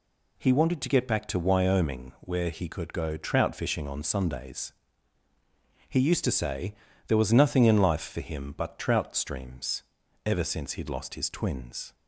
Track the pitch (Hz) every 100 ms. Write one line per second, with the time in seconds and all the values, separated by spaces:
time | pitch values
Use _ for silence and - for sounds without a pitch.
0 | _ _ _ _ 131 127 165 165 - 131
1 | - 110 - 95 85 95 92 95 78 64
2 | 64 - - 87 87 80 87 - 85 -
3 | 80 80 - 131 92 - 82 - 71 71
4 | - 104 90 67 65 64 - _ _ _
5 | _ _ _ _ _ _ _ _ _ 131
6 | 139 175 123 - 76 67 92 - _ _
7 | - 107 98 117 143 135 117 107 92 80
8 | - - - 76 69 73 85 - - 117
9 | - - - 67 64 64 - - _ _
10 | _ _ - 90 82 - 71 - 76 65
11 | - - - - 101 67 62 - - _